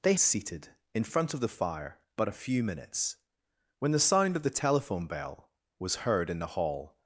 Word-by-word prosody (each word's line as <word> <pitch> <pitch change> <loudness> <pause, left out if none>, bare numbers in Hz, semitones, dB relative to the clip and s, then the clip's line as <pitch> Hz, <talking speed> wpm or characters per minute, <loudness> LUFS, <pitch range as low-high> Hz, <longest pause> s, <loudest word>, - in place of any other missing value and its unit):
They 190 +1 +6
seated 105 - +3 0.3
in 110 - +1
front 165 +5 -1
of 145 - -5
the 115 - 0
fire - - -5 0.2
but 110 -1 0
a - - -6
few 125 +3 -1
minutes 90 -10 -2 0.6
when 145 +2 +1
the 150 - +3
sound 190 +4 +6
of 155 - -5
the 140 - +2
telephone 140 - 0
bell - - -9 0.3
was 90 0 -3
heard 85 - +2
in 85 - -4
the 85 - -7
hall. - - -3
130 Hz, 195 wpm, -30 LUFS, 100-155 Hz, 0.6 s, They